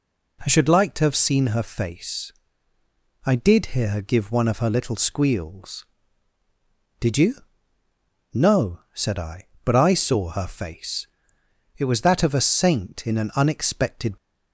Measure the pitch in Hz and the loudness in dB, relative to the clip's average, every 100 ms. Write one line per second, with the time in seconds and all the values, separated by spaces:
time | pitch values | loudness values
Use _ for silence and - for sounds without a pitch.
0 | _ _ _ _ - 160 143 175 202 - | _ _ _ _ 0 2 4 2 2 0
1 | 151 - - 135 131 113 110 - 92 87 | 0 2 2 2 0 -2 -6 -6 -8 -8
2 | - - - _ _ _ _ _ _ _ | -10 -10 -12 _ _ _ _ _ _ _
3 | _ _ - 127 196 220 - 127 110 104 | _ _ -2 2 4 2 2 -4 -2 -4
4 | 98 120 101 120 117 110 117 113 - 117 | 0 -2 0 -2 0 0 -2 -2 -4 -2
5 | - - 143 110 80 95 - - - _ | -2 0 0 -2 -6 -14 -16 -16 -18 _
6 | _ _ _ _ _ _ _ _ _ _ | _ _ _ _ _ _ _ _ _ _
7 | 117 123 185 277 _ _ _ _ _ _ | -2 2 0 0 _ _ _ _ _ _
8 | _ _ _ 113 175 208 101 85 _ - | _ _ _ 2 2 4 0 -6 _ -6
9 | - 90 82 85 _ _ - 123 165 185 | -4 -4 -8 -12 _ _ 0 4 4 4
10 | - 113 85 98 90 - 85 82 - - | 2 2 -2 -6 -8 -10 -12 -10 -8 -8
11 | - _ _ _ _ _ _ _ 135 120 | -10 _ _ _ _ _ _ _ -2 2
12 | 175 180 151 135 - - 185 139 90 - | 2 2 2 2 2 4 4 2 -4 -10
13 | - 110 107 - 143 151 - - 131 _ | -4 -2 -2 0 0 2 -2 0 -4 _
14 | 113 98 _ _ _ | -8 -8 _ _ _